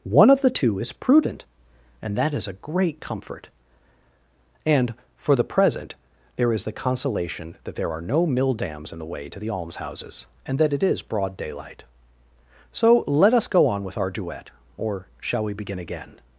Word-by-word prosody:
One - - +8
of 275 0 +6
the 260 - +6
two 115 - +1
is 115 - +1
prudent; 300 +4 +3 0.6
and 100 -1 -4
that 150 +5 +1
is 130 - 0
a 95 - -7
great 155 - -2
comfort. - - -9 1.2
And, 130 -6 +3 0.2
for - - +3
the - - +2
present, - - +1 0.4
there 120 -2 +2
is 105 - +1
the 110 - -5
consolation 105 - -2
that - - -8
there - - -2
are 80 +1 -6
no 150 - +1
mill 130 -2 +1
dams 75 -8 -4
in 80 - -11
the 80 +1 -9
way 70 -2 -7
to 100 - -11
the 110 +2 -5
almshouses, 85 -6 -4 0.2
and 135 0 -2
that 155 -2 +3
it 140 - -1
is 190 - +2
broad 95 -3 -3
daylight. - - -10 0.9
So 235 +1 +6
let 190 +11 +5
us 235 - +5
go 185 - +5
on 100 -1 -2
with 95 0 -8
our 95 - 0
duet, 90 -6 -8 0.3
or 100 -4 -4
shall 115 -3 -2
we 105 - -3
begin 100 -2 -7
again?" 85 - -10
110 Hz, 185 wpm, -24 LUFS, 95-150 Hz, 1.2 s, One